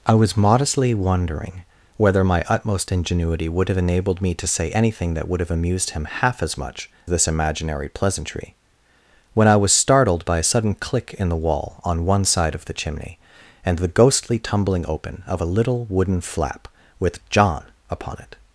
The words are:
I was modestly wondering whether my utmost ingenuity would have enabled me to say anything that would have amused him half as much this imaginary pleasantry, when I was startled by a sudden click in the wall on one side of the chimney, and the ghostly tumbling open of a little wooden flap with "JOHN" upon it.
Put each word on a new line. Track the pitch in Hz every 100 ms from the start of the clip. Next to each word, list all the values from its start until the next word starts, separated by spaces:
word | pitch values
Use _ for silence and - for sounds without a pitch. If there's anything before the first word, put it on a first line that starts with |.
I | -
was | 110 110 -
modestly | 101 123 143 - 127
wondering | 107 92 92 85 78 - 92 - _ _
whether | - 104 95
my | 92 87 -
utmost | 110 113 98 -
ingenuity | 92 85 87 82 82 80
would | 87 95
have | 95
enabled | 90 90 98 90
me | 92
to | 87 87
say | - 82
anything | 110 113 - 87
that | 80 78
would | 90
have | 87
amused | 85 85 90 -
him | -
half | 76 - 127 -
as | 80 -
much | 67 - - _ -
this | 85 -
imaginary | 80 78 76 80 73 71
pleasantry, | - 98 - - - - _ _ _ _ _ _ _ _
when | - 107
I | 104
was | 98
startled | - - 135 117 85
by | 85 85
a | 85
sudden | 120 107
click | 95 - 127 - -
in | 92
the | 82
wall | 80 73 - -
on | 90 85
one | 85 101
side | 95 - 80 76
of |
the | -
chimney, | - 80 73 - - _ - - _
and | - 87
the | 90
ghostly | - 123 - - 120
tumbling | - 104 98 92 78
open | 78 - 87 -
of | 87
a | 85
little | 101 117 123 113
wooden | 95 92 90
flap | - - 73 - - _ _ _
with | 92 - _
"JOHN" | 104 101 76 - _ _
upon | - - -
it. | - - _